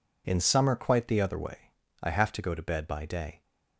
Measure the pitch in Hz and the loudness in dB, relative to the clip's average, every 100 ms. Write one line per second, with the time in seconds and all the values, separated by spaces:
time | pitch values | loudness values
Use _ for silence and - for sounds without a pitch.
0 | _ _ - 92 - 135 135 123 - 123 | _ _ -2 0 4 4 4 0 2 2
1 | - 107 95 85 76 - _ _ _ _ | 4 0 2 -2 -6 -10 _ _ _ _
2 | - 90 107 - 92 82 82 80 78 76 | -4 0 0 0 -4 -4 -4 -4 -4 -6
3 | 78 87 78 - _ _ _ | -4 -6 -6 -12 _ _ _